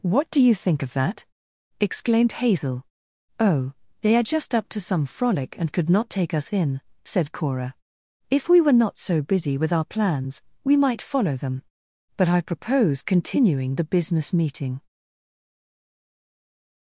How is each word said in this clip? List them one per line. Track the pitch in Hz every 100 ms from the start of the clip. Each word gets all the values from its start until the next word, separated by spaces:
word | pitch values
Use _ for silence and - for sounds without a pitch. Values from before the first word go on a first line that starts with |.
"What | 185 220 330
do | 302
you | 254
think | 208 - 151
of | 127
that!" | 135 139 - - _ _ _ _ _
exclaimed | 202 - - 226 233 -
Hazel. | 240 185 135 127 - _ _ _ _ -
"Oh, | 220 147 131 - - _
they | 214
are | 233
just | 226 311 -
up | 233 -
to | 214
some | - 175
frolic, | 139 - 247 170 131 -
and | 165
could | - 160
not | 190 233
take | 196 175
us | 156 -
in," | 202 151 135 _ -
said | - 185 151
Cora. | - 147 127 127 - _ _ _ _ _
"If | 277 -
we | 349
were | 302 240
not | 226 -
so | - 160
busy | 143 190 151 135
with | 156
our | 170
plans | 160 220 208 139 131 - - -
we | 269 285
might | 277 233
follow | - 269 185
them. | 131 135 131 _ _ _ _ _
But | - 175
I | 175
propose | - 165 - 269 190 139
continuing | - 180 - - 226 135 131
the | 135
business | 160 180 165 165 151
meeting." | 170 156 - 131 131 _ _ _ _ _ _ _ _ _ _ _ _ _ _ _ _ _ _ _ _